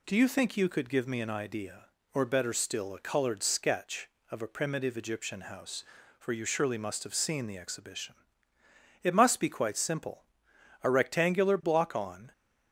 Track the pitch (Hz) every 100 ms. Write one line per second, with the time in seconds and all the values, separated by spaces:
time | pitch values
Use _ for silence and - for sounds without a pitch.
0 | - 202 254 277 240 208 185 - 123 131
1 | 123 123 110 107 104 110 95 90 - _
2 | _ 139 123 135 120 113 - 113 98 92
3 | - 151 127 104 - - - 101 - -
4 | - _ _ 117 113 - 147 139 131 113
5 | 104 113 - 104 87 95 90 - - -
6 | - _ - 117 110 - 143 117 107 -
7 | 104 - - 151 117 95 87 - 101 95
8 | - _ _ _ _ _ _ - _ _
9 | 185 180 240 - 156 - 113 - - 160
10 | - - _ _ _ _ - - 127 131
11 | 127 170 170 185 190 196 170 160 165 113
12 | 95 90 123 _ _ _ _